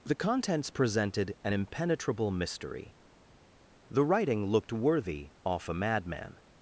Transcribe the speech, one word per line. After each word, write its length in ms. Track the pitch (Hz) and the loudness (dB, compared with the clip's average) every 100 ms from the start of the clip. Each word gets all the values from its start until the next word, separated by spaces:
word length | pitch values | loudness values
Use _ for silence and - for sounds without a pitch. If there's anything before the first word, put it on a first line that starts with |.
The 100 | - | -2
contents 560 | 147 185 254 240 160 139 | -2 2 0 0 -2 -2
presented 680 | - 127 107 101 107 98 - | 0 2 4 2 0 -2 -2
an 100 | 104 | 0
impenetrable 800 | 101 98 - 170 160 - 113 107 | 0 0 -2 -2 0 -2 0 0
mystery, 680 | 92 87 - 69 65 - - - - - - - - - - - | 0 -2 -4 -10 -10 -12 -20 -20 -20 -20 -20 -20 -20 -20 -20 0
the 140 | 123 | 2
writing 420 | 147 202 180 107 98 | 4 4 2 0 4
looked 260 | 107 - | 2 2
worthy 600 | 113 131 165 92 73 71 - 95 | 0 2 2 -2 -8 -10 -8 -4
off 240 | 87 - | -2 -2
a 40 | |
madman. 640 | 85 104 107 87 78 - 90 - - | -2 0 0 -2 -8 -10 -16 -20 -20